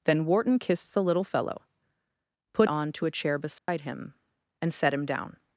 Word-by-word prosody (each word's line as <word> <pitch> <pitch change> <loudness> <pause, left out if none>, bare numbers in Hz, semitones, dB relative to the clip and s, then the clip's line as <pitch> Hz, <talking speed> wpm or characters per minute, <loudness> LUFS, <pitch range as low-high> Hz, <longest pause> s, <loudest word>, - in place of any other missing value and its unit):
Then 160 0 +4
Wharton 230 +9 +4
kissed 180 -7 -2
the 200 - +3
little 180 0 +3
fellow, 195 - -3 0.9
put 220 -1 +6
on 150 -5 -1
to 165 - -3
a 160 - 0
chair 145 -2 -1
beside 155 +3 -5
him, 135 -4 -10 0.5
and 165 0 -1
set 140 - +3
him 140 +1 -1
down. 140 -3 -5
160 Hz, 185 wpm, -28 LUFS, 150-180 Hz, 0.9 s, put